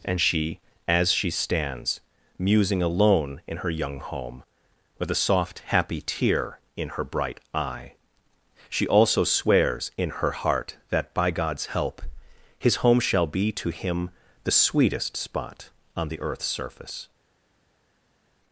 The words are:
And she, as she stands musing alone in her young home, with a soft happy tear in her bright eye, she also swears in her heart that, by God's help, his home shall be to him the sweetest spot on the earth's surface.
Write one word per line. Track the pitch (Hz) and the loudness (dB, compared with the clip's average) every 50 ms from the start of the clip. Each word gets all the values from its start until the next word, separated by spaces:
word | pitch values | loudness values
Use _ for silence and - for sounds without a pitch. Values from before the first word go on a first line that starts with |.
| - | -2
And | 98 90 87 | -2 -2 0
she, | - - - 78 78 80 87 - _ _ _ _ _ | 0 0 0 0 -2 -2 -4 -8 _ _ _ _ _
as | - 82 87 90 - | 0 2 2 2 2
she | - - - 90 | 0 0 -2 -2
stands | - - - - 92 80 76 69 65 60 57 - - - _ _ _ _ _ _ _ | -2 -4 -2 -2 -2 -2 -2 -4 -6 -6 -6 -6 -6 -6 _ _ _ _ _ _ _
musing | - 92 98 104 107 101 95 101 90 | -2 2 4 4 4 4 2 2 0
alone | 87 85 85 92 104 107 101 85 73 69 69 - _ | 2 0 4 4 6 6 6 4 2 -2 -8 -10 _
in | - 82 | -8 -8
her | - - 90 | -4 -4 -4
young | 82 78 76 69 71 65 | -2 -2 -4 -4 -6 -8
home, | - - 76 69 64 60 64 64 - _ _ _ _ _ _ _ _ _ _ | -8 -8 -8 -6 -6 -8 -10 -12 -18 _ _ _ _ _ _ _ _ _ _
with | _ 90 80 | _ -4 -2
a | 78 | -2
soft | - - - 101 92 87 - - - - | -2 2 2 2 2 2 -2 -8 -18 -6
happy | - - 92 87 - 90 78 - | 0 2 2 2 0 -6 -6 -6
tear | - - - 127 110 87 73 62 - - - _ _ _ | -8 -4 0 2 2 2 2 0 -4 -8 -16 _ _ _
in | - 80 71 | -8 -8 -6
her | - - 76 | -4 -6 -6
bright | 67 - 76 69 65 - - _ _ - | -2 -2 -2 -2 -2 -6 -12 _ _ -4
eye, | 78 73 65 62 62 60 58 - _ _ _ _ _ _ _ _ _ _ _ _ - - | -4 -4 -4 -6 -10 -12 -16 -20 _ _ _ _ _ _ _ _ _ _ _ _ -20 -14
she | - - - 104 | -8 -4 -2 0
also | - 90 104 113 110 - 107 90 | 4 6 6 6 6 4 2 2
swears | - - - - 107 104 92 78 69 62 58 - - _ | 2 0 2 4 4 4 6 4 2 0 -4 -8 -10 _
in | - 92 80 | -4 -4 -4
her | - - - 73 | -2 -2 -2 -2
heart | - - - 82 71 64 60 - - - _ _ | -2 0 0 0 0 0 -2 -8 -16 -18 _ _
that, | - 80 76 _ _ | -2 -2 -2 _ _
by | 90 87 90 | 0 0 0
God's | 85 87 82 80 76 73 - | 0 0 -2 -2 -4 -6 -8
help, | - - 92 76 67 - - - - - - - - - - - - _ | -4 -2 -2 -2 -2 -4 -4 -8 -6 -6 -8 -16 -18 -20 -20 -20 -20 _
his | _ - 123 - | _ 2 2 2
home | - - 120 120 123 | 4 4 6 6 6
shall | - - - 92 85 | 4 2 2 2 2
be | 76 - 92 101 107 | 2 0 0 0 0
to | 104 - - 87 | -2 -2 -4 -4
him | 82 - - 92 87 87 87 87 - _ _ _ _ _ _ | -4 -2 -4 -2 -2 -2 -2 -4 -8 _ _ _ _ _ _
the | - | 2
sweetest | - - - - - 151 135 92 - - - - - | 2 4 2 4 4 4 4 4 2 -2 -6 -6 -8
spot | - - - - - 64 - - - - - _ _ _ _ _ | -8 -10 -6 -6 -6 -6 -6 -12 -18 -20 -20 _ _ _ _ _
on | 85 82 78 | -4 -4 -4
the | 78 - | -4 -4
earth's | 76 78 69 - - | -4 -4 -4 -4 -6
surface. | - - - 67 62 - - - - - - - _ _ _ _ _ _ _ _ _ _ _ _ _ _ _ _ _ _ _ _ _ _ _ _ _ _ _ _ _ | -6 -6 -6 -6 -8 -10 -14 -16 -14 -12 -14 -14 _ _ _ _ _ _ _ _ _ _ _ _ _ _ _ _ _ _ _ _ _ _ _ _ _ _ _ _ _